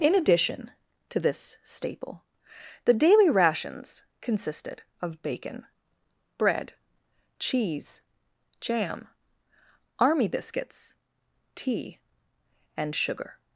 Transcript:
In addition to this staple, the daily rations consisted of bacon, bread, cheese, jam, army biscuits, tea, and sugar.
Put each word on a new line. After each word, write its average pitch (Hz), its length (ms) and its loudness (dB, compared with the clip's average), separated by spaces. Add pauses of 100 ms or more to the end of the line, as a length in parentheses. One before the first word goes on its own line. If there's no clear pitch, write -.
In 330 140 4
addition - 560 2 (380)
to - 100 -4
this - 420 0
staple, - 600 -6 (640)
the 247 80 6
daily 349 360 6
rations 165 720 0 (180)
consisted - 600 -4 (180)
of 165 220 -8
bacon, - 440 -8 (720)
bread, - 340 0 (640)
cheese, 180 640 -2 (580)
jam, 226 500 -6 (920)
army 269 280 2
biscuits, - 680 -4 (580)
tea, - 460 -6 (760)
and 151 200 -4
sugar. - 400 -4 (200)